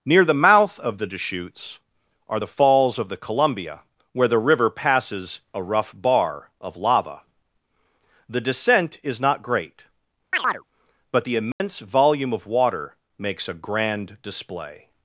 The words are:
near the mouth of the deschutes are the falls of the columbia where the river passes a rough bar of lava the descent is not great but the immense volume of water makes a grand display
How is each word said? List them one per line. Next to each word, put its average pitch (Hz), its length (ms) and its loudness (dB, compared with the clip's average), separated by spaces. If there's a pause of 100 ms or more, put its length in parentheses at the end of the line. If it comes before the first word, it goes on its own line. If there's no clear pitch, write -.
near 175 220 6
the 156 80 2
mouth 196 460 4
of 110 180 -6
the 107 80 -4
deschutes 90 720 -10 (500)
are 110 120 -4
the 104 100 -4
falls 135 520 4
of 101 100 -4
the 98 80 -8
columbia 107 640 -2 (320)
where 123 160 2
the 117 100 4
river 120 320 2
passes 110 680 -2 (120)
a 98 80 -6
rough 104 360 -2
bar 92 540 0 (100)
of 85 160 -12
lava 87 460 0 (1040)
the 117 120 -4
descent 165 600 0
is 123 160 -6
not 135 240 0
great 104 400 -6 (1300)
but 120 140 0
the 123 100 -4
immense 120 440 -4
volume 135 540 2
of 98 140 -8
water 104 480 -2 (240)
makes 101 280 -6
a 92 60 -8
grand 104 680 -6
display 85 640 -14 (180)